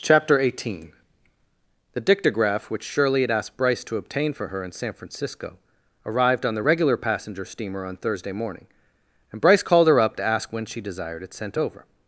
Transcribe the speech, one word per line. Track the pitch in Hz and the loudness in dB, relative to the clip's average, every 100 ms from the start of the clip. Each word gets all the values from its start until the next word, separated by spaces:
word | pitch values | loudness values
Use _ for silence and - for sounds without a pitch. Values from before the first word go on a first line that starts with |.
CHAPTER | - 156 156 139 | 6 4 6 2
eighteen | 135 - 120 87 82 _ _ _ _ _ _ _ _ _ _ | 2 -2 -8 -10 -12 _ _ _ _ _ _ _ _ _ _
The | 123 | -4
dictograph | 113 196 156 107 104 104 - | 2 2 2 2 2 0 -4
which | 107 | -8
Shirley | - - 139 135 | -4 0 2 2
had | 123 | 0
asked | 110 - | -2 -4
Bryce | - 127 123 | -2 0 0
to | - 110 | -4 -8
obtain | - 139 151 | -4 -4 -4
for | - 98 | -4 -6
her | 95 | -6
in | 92 | -8
San | - 117 | -8 -8
Francisco | - - - 139 - 87 - _ _ _ _ 113 | -8 -14 -8 -8 -8 -14 -14 _ _ _ _ -4
arrived | 113 123 127 | 2 2 2
on | 127 | 0
the | 110 | 0
regular | 120 160 151 | 2 2 2
passenger | 120 117 101 - 98 | 2 0 -4 -6 -10
steamer | 95 - 104 95 | -10 -8 -8 -6
on | 95 92 | -8 -6
Thursday | 117 98 101 | -4 -4 -6
morning | 98 113 87 - _ _ _ _ _ _ | -6 -6 -8 -18 _ _ _ _ _ _
and | 110 | 2
Bryce | 160 202 | 4 4
called | - 170 160 | 6 6 6
her | 139 | 6
up | 110 | 4
to | - | 0
ask | 101 110 - | -2 -2 -4
when | 113 110 | -8 -8
she | 120 | -8
desired | 101 90 82 82 | -8 -8 -8 -8
it | 90 | -12
sent | - 104 151 | -8 -6 -4
over. | 131 - _ _ | -4 -6 _ _